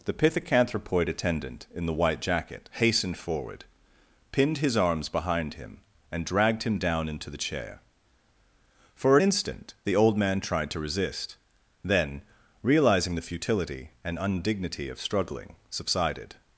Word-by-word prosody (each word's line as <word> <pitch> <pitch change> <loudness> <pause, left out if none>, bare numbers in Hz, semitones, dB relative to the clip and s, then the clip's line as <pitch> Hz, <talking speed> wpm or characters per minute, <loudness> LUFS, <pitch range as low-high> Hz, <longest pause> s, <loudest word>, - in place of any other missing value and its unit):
The - - -2
pithecanthropoid 120 - +2
attendant 80 -2 -4
in 85 - -4
the 80 - -1
white 85 +2 +1
jacket - - -3
hastened 110 -7 +3
forward, - - -6 0.7
pinned 145 +3 +3
his 140 -4 +1
arms 85 -8 +2
behind 85 -2 -2
him - - -15 0.3
and 85 0 -4
dragged 110 +5 +3
him 110 -4 0
down 80 -3 0
into 75 -1 -8
the - - -11
chair. - - -6 1.1
For 135 +1 +6
an 140 - +10
instant, 200 +1 0
the - - +1
old 110 0 +6
man 95 -2 +2
tried 80 -6 -2
to 80 - -4
resist, 75 -1 -3 0.5
then, 70 0 +1 0.4
realizing 105 - +5
the 85 - -4
futility 85 - -3
and 85 0 -4
undignity 95 -5 -2
of 65 - -10
struggling, - - -3
subsided. - - -2
90 Hz, 140 wpm, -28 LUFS, 80-110 Hz, 1.1 s, an